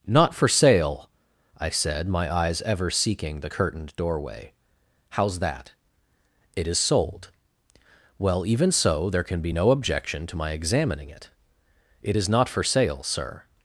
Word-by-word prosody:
"Not - - +6
for - - +3
sale!" 75 -1 +5 0.5
I - - -4
said, 75 +4 -1
my 85 -2 -2
eyes 85 -1 -1
ever 95 -5 -2
seeking 80 -5 -1
the - - -8
curtained 80 -3 -4
doorway; 85 -4 -6 0.6
"how's 100 -3 -1
that?" 75 -9 -6 0.8
"It 85 - -4
is 85 - +2
sold." - - +1 0.9
"Well, 95 -1 -1
even 115 +12 +2
so, 100 - +3
there 90 -3 0
can 85 -1 -5
be 85 0 -4
no 85 +8 +3
objection 125 -10 -2
to 90 - -11
my 80 -1 -4
examining 75 -2 -1
it?" 75 - -19 0.7
"It 105 +1 -2
is 105 -3 0
not 120 +4 +3
for - - -2
sale, - - +1
sir." - - -5
85 Hz, 155 wpm, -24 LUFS, 80-100 Hz, 0.9 s, Not